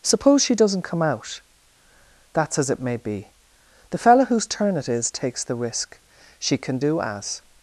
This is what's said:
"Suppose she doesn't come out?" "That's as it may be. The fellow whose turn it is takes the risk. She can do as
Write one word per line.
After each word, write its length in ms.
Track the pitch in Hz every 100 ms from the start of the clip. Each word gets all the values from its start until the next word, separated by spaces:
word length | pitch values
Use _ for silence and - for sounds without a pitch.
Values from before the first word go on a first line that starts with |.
"Suppose 380 | - 214 277 285
she 140 | -
doesn't 260 | 226 214 190
come 220 | - 170
out?" 400 | 160 110 - - _ _ _ _ _ _ _ _ _
"That's 240 | - 156 -
as 140 | 135
it 80 | 123
may 180 | 127 117
be. 320 | 110 104 - _ _ _ _ _ _
The 80 | -
fellow 260 | 233 247
whose 220 | 262 233 -
turn 280 | - 208
it 140 | 170 131
is 220 | 120 113
takes 320 | - 131 -
the 120 | -
risk. 440 | 120 117 - - - _ - - _
She 180 | - 135
can 220 | - 131
do 240 | 143 160
as 400 | - 101 - - _ _